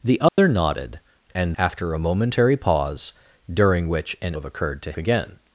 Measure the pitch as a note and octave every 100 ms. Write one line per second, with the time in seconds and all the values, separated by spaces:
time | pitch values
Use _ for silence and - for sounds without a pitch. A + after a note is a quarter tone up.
0 | A#2+ - D#3+ - G3 G2+ D#2+ D2 C2 -
1 | _ _ _ F#2 F2 D#2+ F2+ - F2 D#2+
2 | E2 F#2 A#2 B2 B2 C#3 - D#2 C#2+ C#2+
3 | - - _ _ - F2 G2+ F2 E2+ D#2+
4 | - - F2+ D#2 D#2+ - D#2 C#2 - E2+
5 | E2 A#2 C#2+ - _